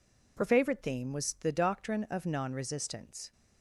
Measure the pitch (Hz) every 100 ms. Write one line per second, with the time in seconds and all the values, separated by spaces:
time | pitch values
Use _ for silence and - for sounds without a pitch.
0 | _ _ _ - 208 240 277 269 151 127
1 | 127 143 143 - 160 151 180 196 - 214
2 | 214 180 175 147 131 131 131 147 - 110
3 | - - - _ _ _